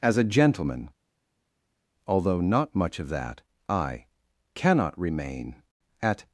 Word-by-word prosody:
As 115 0 +4
a 120 - +6
gentleman, 105 - +3 1.2
although 95 -2 +1
not 120 +11 +1
much 90 -1 -1
of 80 - -7
that, 70 -5 -6 0.3
I... - - -2 0.5
cannot 180 - +3
remain... 70 -7 -5 0.5
at - - -1
90 Hz, 115 wpm, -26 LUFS, 75-120 Hz, 1.2 s, a